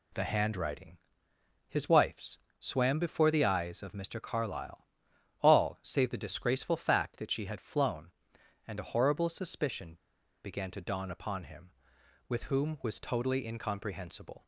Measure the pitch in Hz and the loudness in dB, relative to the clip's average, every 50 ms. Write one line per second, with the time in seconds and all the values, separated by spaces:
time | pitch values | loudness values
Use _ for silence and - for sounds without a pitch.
0 | _ _ - - - - - 104 107 110 107 95 82 76 73 - - - 87 - | _ _ -6 -6 -4 0 0 0 0 0 0 -2 -2 -4 -4 -6 -10 -18 -20 -20
1 | _ _ _ _ _ _ _ _ _ _ _ _ _ _ - 151 143 - 165 151 | _ _ _ _ _ _ _ _ _ _ _ _ _ _ -4 -4 2 6 6 6
2 | 104 - - - - - - _ _ _ _ _ - - - 131 123 131 143 156 | 6 6 -2 -10 -10 -10 -10 _ _ _ _ _ -10 -2 2 2 4 4 2 2
3 | 170 165 - - 156 156 151 156 131 104 95 90 85 87 87 - - 92 - 98 | 0 -2 2 4 4 4 6 4 4 4 4 2 0 -2 -4 -6 -6 -6 -6 -6
4 | 95 - - 110 - - - 113 113 107 80 69 69 - - - _ _ _ _ | -6 -6 -6 -8 -6 -2 -2 -2 -2 -2 -4 -6 -6 -8 -12 -16 _ _ _ _
5 | _ _ _ _ _ _ _ _ - 151 156 117 85 76 76 - - - - 147 | _ _ _ _ _ _ _ _ 8 8 8 8 6 2 -4 -8 -10 -2 0 0
6 | 131 120 - 104 110 101 - - - 123 131 123 - - 170 - - - 135 98 | 0 0 -2 -6 -4 -4 -4 -2 0 0 0 0 0 -2 -2 -2 2 2 2 2
7 | 80 - - - 110 - - - 104 95 107 104 - - - 147 143 120 87 78 | 2 -2 -6 -10 -6 -6 -4 -4 -4 -6 -6 -10 -10 -4 2 2 2 2 2 -4
8 | 85 87 _ _ _ _ _ - _ _ _ _ _ - 107 101 92 - - 117 | -12 -18 _ _ _ _ _ -20 _ _ _ _ _ -8 -8 -6 -6 -2 2 4
9 | 127 143 147 147 170 165 - - 175 - - _ 156 135 - - 90 85 82 - | 4 4 4 2 0 -2 -2 -4 -6 -6 -2 _ -2 -2 -2 -6 -10 -12 -14 -18
10 | _ _ _ _ _ _ _ _ - 101 - 104 95 95 - 101 90 - 101 95 | _ _ _ _ _ _ _ _ -12 -8 -6 -6 -6 -4 -6 -6 -4 -4 -4 -4
11 | 95 92 90 _ - 107 98 92 85 71 78 76 85 90 _ _ _ _ _ _ | -4 -6 -8 _ -6 -6 -6 -6 -6 -10 -14 -16 -18 -20 _ _ _ _ _ _
12 | _ _ _ _ _ _ 123 117 - - 139 135 143 156 156 143 - 113 107 - | _ _ _ _ _ _ -4 -4 -2 0 0 0 0 0 -4 -4 -4 -4 -4 -4
13 | - - 127 120 120 131 131 135 127 113 113 113 - 110 101 101 - 107 90 98 | -4 -2 -2 0 0 0 0 0 -2 -4 -8 -4 -4 -4 -4 -2 -4 -6 -6 -6
14 | 90 87 - - 98 - - - _ | -6 -6 -6 -6 -6 -10 -14 -14 _